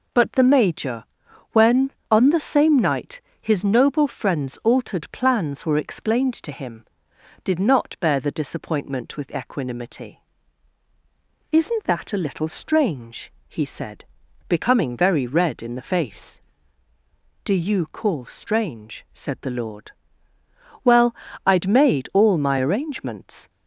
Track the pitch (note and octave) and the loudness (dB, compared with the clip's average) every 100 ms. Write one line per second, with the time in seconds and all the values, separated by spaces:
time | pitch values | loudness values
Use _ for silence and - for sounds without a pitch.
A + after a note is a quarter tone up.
0 | _ - A#3 - B3+ C#4 G3 - C#3 A#2 | _ 0 2 4 4 6 4 0 -6 -6
1 | - _ _ - _ A3 A3+ B3 C4+ _ | -10 _ _ -20 _ 4 4 4 0 _
2 | _ G#3+ C4 D#4+ - D4 D#4 C#4+ F3+ C3+ | _ 4 4 2 0 2 4 4 2 -2
3 | - - _ _ - G3+ G3+ A3+ C#4 D4 | -6 -16 _ _ 0 0 2 2 2 2
4 | D4 - G3+ D#3+ C3+ - A3 B3+ - F3 | -2 0 -2 0 -2 -2 0 0 0 -6
5 | - - B3+ A#3+ D#3 C#3 E3 D3+ - - | -8 -2 0 0 -2 -4 -2 -2 -2 -6
6 | - A#3 C4 - - - C3 A2+ _ _ | -2 0 0 -4 -12 -10 -10 -12 _ _
7 | _ _ _ _ - E3+ G3+ C4+ - - | _ _ _ _ -4 0 2 2 0 -4
8 | E3 C#3 C#3+ D3+ D3 D3+ - D3+ - C3 | 0 0 -2 -4 -6 -8 -4 -4 -2 -8
9 | A#2 - C#3 A2 - - B2+ A#2+ A#2+ - | -6 -10 -8 -8 -8 -8 -6 -8 -10 -12
10 | A2+ - _ _ _ _ _ _ _ _ | -14 -16 _ _ _ _ _ _ _ _
11 | _ _ _ _ _ D#4+ - A4+ - E3+ | _ _ _ _ _ 0 2 -4 -2 -4
12 | - G3 D#3+ - D#3+ - - D#4 B3+ C#3 | -4 -4 -4 -4 -6 -6 0 0 0 -4
13 | A#2 - - _ _ - C#3+ - A2+ G#2+ | -10 -16 -18 _ _ -6 -6 -6 -10 -12
14 | - _ _ - - F3 - B3 C3+ A#2+ | -20 _ _ -20 -6 -2 0 0 0 0
15 | F#3 E3 B2 D3 F3 - A#2 B2 - F3+ | 2 2 0 0 0 -4 -8 -10 -4 -4
16 | B2+ - - - _ _ _ _ _ _ | -4 -8 -18 -20 _ _ _ _ _ _
17 | _ _ _ _ - F#3+ E3+ G3+ D#3 - | _ _ _ _ -2 -2 0 -2 -2 -2
18 | G#3+ D3+ A#2+ - - A3 G3+ A#2 G#2+ - | -2 -2 -8 -12 -2 -2 -2 -8 -14 -18
19 | _ - - C3 C3 B2 A2+ G#2 - _ | _ -10 -8 -6 -6 -4 -6 -10 -18 _
20 | _ _ _ _ _ _ - - B3 A#3+ | _ _ _ _ _ _ -20 0 4 6
21 | A#3+ - - - - F#3 F3+ A3+ D4 C#3+ | 4 -2 -20 -4 2 2 4 4 4 2
22 | - G3 A3 E3+ C#3+ C3+ C3 G#3 D#4 C4 | 0 2 4 4 2 2 0 0 -4 -6
23 | B2+ G#2+ - - - _ | -8 -8 -12 -18 -18 _